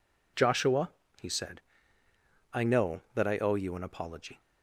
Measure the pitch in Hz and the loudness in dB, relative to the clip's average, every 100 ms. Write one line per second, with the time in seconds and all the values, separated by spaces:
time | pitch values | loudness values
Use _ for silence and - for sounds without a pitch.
0 | _ _ _ - 123 123 139 131 175 _ | _ _ _ 2 2 4 2 2 -2 _
1 | _ _ 90 - 90 87 _ _ _ _ | _ _ -8 -6 -8 -14 _ _ _ _
2 | _ _ _ _ _ 123 117 123 92 87 | _ _ _ _ _ -2 2 4 2 -4
3 | _ - 101 104 104 104 95 90 92 - | _ 0 0 2 0 0 -2 -6 -8 -8
4 | 85 80 - - _ _ | -10 -10 -16 -20 _ _